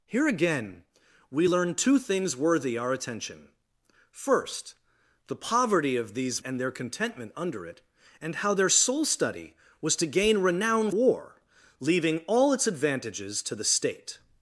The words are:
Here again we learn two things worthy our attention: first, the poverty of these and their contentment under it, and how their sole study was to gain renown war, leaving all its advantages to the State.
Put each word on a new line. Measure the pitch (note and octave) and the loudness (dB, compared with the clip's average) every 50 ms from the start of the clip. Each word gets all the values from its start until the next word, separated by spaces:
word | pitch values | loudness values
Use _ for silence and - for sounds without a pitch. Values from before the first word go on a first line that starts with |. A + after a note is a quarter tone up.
| _ | _
Here | _ - A#3+ D#4 | _ 0 2 2
again | D#4 A3+ C#3 E3 E3+ D#3 C3 A2 G2 F2+ F2 _ _ _ _ _ _ _ _ _ _ | 2 2 2 2 2 2 -2 -4 -6 -12 -18 _ _ _ _ _ _ _ _ _ _
we | B2+ D3 F3 | 0 2 4
learn | F3+ F3 F3+ F3+ F3 E3 | 4 4 4 2 0 -2
two | - - B3+ C#4 C4+ | 0 4 4 4 4
things | C4 - G3 F#3+ F#3+ F3 C3 | 4 0 -2 0 0 -2 -2
worthy | B2 C#3+ E3 E3 D#3 B2+ C3 A2+ | 0 2 2 2 2 2 -2 -2
our | A#2 A#2+ B2 C3 | -2 -2 -2 -2
attention: | C3 - C3 A#2 G#2 - - F2 D#2 D2 C#2+ _ _ _ _ _ _ _ _ _ _ _ _ | -2 -4 -8 -8 -10 -10 -12 -14 -16 -20 _ _ _ _ _ _ _ _ _ _ _ _ _
first, | _ - - C#4 B3+ E3+ - - - - - - - _ _ _ _ _ _ _ _ _ _ | _ -10 0 0 0 0 0 -4 -12 -12 -12 -16 -20 _ _ _ _ _ _ _ _ _ _
the | - C3 | -12 -12
poverty | - - - A3 A#3+ B3+ A3+ G3+ F3 D3 C#3 B2+ | -10 -4 -2 0 0 2 2 2 2 2 0 -2
of | A#2+ A2+ G2+ G2+ | -2 -4 -4 -6
these | B2+ C3 B2+ A#2 - - | -4 -4 -4 -4 -6 -6
and | C3 C3 B2 | -6 -6 -4
their | B2+ C3 | -4 -6
contentment | B2+ - B2+ A2+ - - G#3+ A#3 A3+ B2+ A#2 G#2 - | -6 -8 -10 -10 -6 -6 -6 -6 -6 -10 -16 -14 -10
under | D3 E3+ F3+ B2+ G2+ F2 | -8 -8 -6 -6 -8 -12
it, | E2 E2+ - _ _ _ _ _ _ _ _ | -12 -16 -18 _ _ _ _ _ _ _ _
and | D3 D#3+ D#3+ | -10 -8 -8
how | - G3 G#3 G3+ | -2 -2 0 2
their | F#3 F#3+ F3+ | 2 2 4
sole | - - - - B3+ D4+ D#4 | 4 4 4 2 0 -2 0
study | - - - D3+ A#2+ F#2+ F2 D#2+ D#2 _ _ _ _ _ _ | -2 0 0 -2 -2 -2 -8 -14 -16 _ _ _ _ _ _
was | - D#3 D3+ | -2 -2 0
to | - E3+ | 0 -2
gain | D#3 B2 F#3 G3+ A3 A3 G3+ | 0 2 2 4 4 4 4
renown | F#3 F#3 F3 F3+ G#3+ A3+ A3+ A3+ A3 G#3 F3 | 4 2 2 2 0 2 2 2 2 2 2
war, | G#3 B3+ B3 C3 E2 - - - _ _ _ _ _ _ _ _ _ | 4 4 4 4 2 -4 -16 -20 _ _ _ _ _ _ _ _ _
leaving | C3 D3 F3 F3+ D#3 E3 D#3 E3 - | 0 2 2 4 2 2 0 0 -2
all | - G#3+ B3 C4+ C#4+ | 0 2 4 4 4
its | C4+ - - | 4 2 0
advantages | A#3 F3+ C3 D3 D3 C#3 B2+ A2+ A2+ G2 G2+ G2+ G2 G#2+ - | -2 0 0 0 0 0 -2 -4 -8 -8 -8 -10 -8 -8 -8
to | - - - | -6 -6 -8
the | G#2 G#2 | -4 -2
State. | - - - - B2+ F#2 - _ - - - _ _ _ _ | 0 0 0 0 -2 -4 -4 _ -18 -18 -18 _ _ _ _